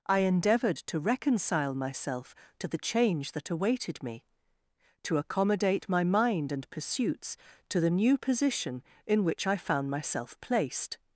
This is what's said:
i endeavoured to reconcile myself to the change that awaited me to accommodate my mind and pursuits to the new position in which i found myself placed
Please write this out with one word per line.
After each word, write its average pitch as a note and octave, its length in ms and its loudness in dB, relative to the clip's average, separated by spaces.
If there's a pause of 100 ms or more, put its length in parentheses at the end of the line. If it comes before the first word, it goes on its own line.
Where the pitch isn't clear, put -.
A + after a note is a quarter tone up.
i G3 120 2
endeavoured F#3+ 580 2
to - 260 -4
reconcile F3 760 0
myself C3 600 -6 (260)
to E3 80 -4
the E3 100 -4
change F#3+ 540 0
that - 180 -8
awaited G3 520 -2
me A#2 220 -8 (800)
to D#3+ 140 0
accommodate G3 760 2
my F3+ 140 2
mind F3+ 480 2
and C3+ 180 -6
pursuits - 640 -4 (340)
to F#3+ 100 0
the E3+ 100 4
new G#3+ 280 4
position A#3+ 680 -2 (240)
in G#3 160 4
which E3+ 240 0
i G3 100 2
found C#3 320 0
myself C#3 500 -4
placed - 600 -4 (160)